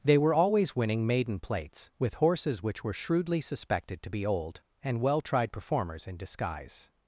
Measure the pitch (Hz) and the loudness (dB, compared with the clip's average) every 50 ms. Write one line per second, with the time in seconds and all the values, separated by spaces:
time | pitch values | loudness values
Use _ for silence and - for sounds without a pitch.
0 | - 139 147 143 147 156 156 156 175 202 214 214 196 147 - 127 117 107 110 113 | 6 6 6 6 6 6 6 6 4 4 4 4 2 2 2 0 2 2 2 2
1 | 113 113 120 127 123 117 104 90 - - 113 90 76 71 - - - - _ _ | 2 2 2 2 0 0 -4 -6 -4 -4 -4 -4 -4 -6 -10 -12 -12 -12 _ _
2 | 131 110 - - 156 165 180 156 - 160 120 90 90 110 101 - - 113 95 - | -2 -2 2 2 4 4 4 2 0 -2 -2 -2 -2 -4 -4 -2 -6 -6 -6 -4
3 | - - 165 175 175 165 170 165 - - 147 - - _ 101 87 - - 98 85 | -2 0 0 0 2 0 -2 -2 -2 -4 -4 -4 -2 _ -2 -2 -2 -6 -10 -10
4 | - 95 92 104 98 104 101 87 78 82 - - _ _ _ _ - 139 123 117 | -8 -6 -6 -2 0 0 0 0 -2 -6 -10 -14 _ _ _ _ -6 -4 -2 0
5 | 120 135 147 156 - - - 127 120 110 - 110 - - 156 131 98 85 80 80 | 0 0 0 0 -2 0 0 0 0 0 -4 -12 -6 -2 -2 0 0 -2 -6 -10
6 | - - 92 82 92 - - - - 85 80 71 69 - - - - _ _ _ | -10 -12 -10 -10 -10 -10 -6 -4 -4 -4 -4 -6 -10 -12 -14 -16 -16 _ _ _
7 | _ | _